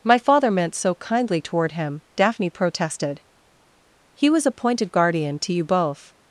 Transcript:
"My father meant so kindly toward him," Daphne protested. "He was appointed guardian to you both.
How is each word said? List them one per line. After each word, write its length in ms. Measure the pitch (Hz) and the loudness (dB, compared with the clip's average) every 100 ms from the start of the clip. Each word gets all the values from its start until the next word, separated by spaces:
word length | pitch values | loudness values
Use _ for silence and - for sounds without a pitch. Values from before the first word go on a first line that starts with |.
"My 140 | 220 240 | 4 2
father 320 | - 285 262 | 4 4 4
meant 240 | 190 170 | 0 -2
so 220 | - 190 | -2 -4
kindly 480 | 175 - 233 240 170 | -4 -2 -2 0 -2
toward 300 | - 170 165 | -2 -2 -2
him," 280 | 156 151 147 _ | -4 -6 -8 _
Daphne 340 | - 196 226 180 | 0 0 0 -6
protested. 720 | - 180 - 160 - 147 143 _ _ _ _ _ _ _ _ _ | -2 -4 -2 -6 -4 -6 -6 _ _ _ _ _ _ _ _ _
"He 160 | _ 285 | _ 2
was 160 | 320 285 | 4 0
appointed 440 | - 240 240 202 | -2 -2 -2 0
guardian 460 | 175 170 170 147 147 | 2 2 2 -2 -4
to 140 | - | -4
you 100 | 175 | -4
both. 520 | 156 185 160 143 - _ _ | 0 0 0 -4 -16 _ _